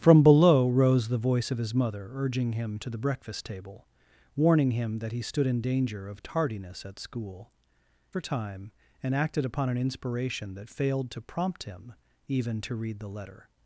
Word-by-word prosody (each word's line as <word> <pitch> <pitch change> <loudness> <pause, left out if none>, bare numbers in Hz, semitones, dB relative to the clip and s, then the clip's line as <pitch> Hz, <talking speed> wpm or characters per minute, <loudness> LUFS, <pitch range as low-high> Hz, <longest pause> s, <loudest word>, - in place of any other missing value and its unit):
From 160 -2 +10
below 150 -3 +9
rose 130 -2 +4
the 125 -1 0
voice 125 +1 0
of 130 - -2
his 115 0 -4
mother 110 -6 -1
urging 130 -3 -2
him 110 -2 -5
to 115 - -8
the 115 - -7
breakfast 120 -4 -5
table, 100 -1 -12 0.5
warning 150 -3 +5
him 115 -2 -3
that 110 0 -7
he 120 +1 -5
stood 140 +5 -1
in 125 -2 0
danger 125 -5 -2
of 100 0 -13
tardiness 105 - -4
at 95 +1 -16
school; 105 -7 -11 0.6
for 185 - -5
time, 105 - -7 0.3
and 130 0 -1
acted 150 0 0
upon 130 +1 -2
an 125 - -1
inspiration 125 -5 -4
that 100 +3 -14
failed 135 -3 -2
to 115 - -9
prompt 175 +8 -5
him 105 +4 -15 0.3
even 120 -5 -2
to 120 - -6
read 110 -2 -6
the 105 -2 -10
letter. 100 -2 -13
120 Hz, 185 wpm, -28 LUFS, 110-135 Hz, 0.6 s, From